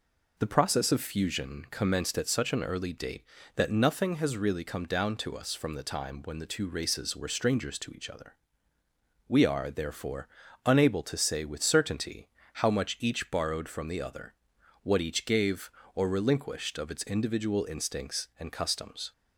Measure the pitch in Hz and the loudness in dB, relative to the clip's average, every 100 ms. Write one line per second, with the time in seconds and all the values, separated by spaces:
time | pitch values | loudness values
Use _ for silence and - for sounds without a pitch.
0 | _ _ _ _ 110 - 160 127 117 131 | _ _ _ _ 2 4 6 4 4 2
1 | - 101 92 - 67 71 - - 98 92 | 2 0 0 0 -6 -10 -12 0 2 4
2 | 85 - - - 120 123 - 92 90 80 | 2 -2 0 0 0 0 0 -2 -4 -4
3 | 64 - _ - - - - 107 131 - | -6 -6 _ -20 -10 0 2 4 4 4
4 | 185 165 156 113 104 90 85 95 87 90 | -2 0 0 2 0 0 -2 -6 0 0
5 | 104 104 - - - - 80 76 69 73 | 0 -2 -6 -6 -8 -6 -6 -6 -6 -6
6 | 67 71 73 80 80 - 95 82 82 - | -6 -8 -8 -8 -8 -4 -4 -2 -2 -2
7 | - - 71 - 120 131 71 - - - | -4 -6 -6 0 2 2 -2 -8 -10 -12
8 | - - - _ _ _ _ _ _ _ | -14 -14 -18 _ _ _ _ _ _ _
9 | _ _ _ 127 98 71 69 71 73 - | _ _ _ 4 6 4 -4 -4 -6 -4
10 | 69 67 - - - - - 135 143 90 | -6 -6 -10 -20 -20 -2 4 6 6 4
11 | - - - 78 76 73 - 156 151 - | -4 -2 0 -2 -4 -2 4 4 4 -4
12 | - - - _ - - 113 104 90 - | -6 -10 -16 _ -18 0 2 4 0 -2
13 | 117 117 - 90 78 80 80 - 78 87 | -2 -2 -2 0 0 -2 -4 -8 -6 -4
14 | 65 - - _ _ _ - _ - 98 | -6 -8 -14 _ _ _ -20 _ 2 2
15 | 82 - - 110 98 92 - - - - | 2 -2 2 2 4 0 -8 -18 -10 0
16 | 95 95 107 139 - - - - 78 85 | 2 4 4 2 0 -6 -6 -6 -6 -6
17 | - 104 110 110 107 101 - 78 - 73 | -2 0 0 0 0 0 -2 -4 -4 -4
18 | 64 - - _ 80 - - - - - | -4 -6 -8 _ -10 -4 -2 -2 -6 -10
19 | - _ _ | -12 _ _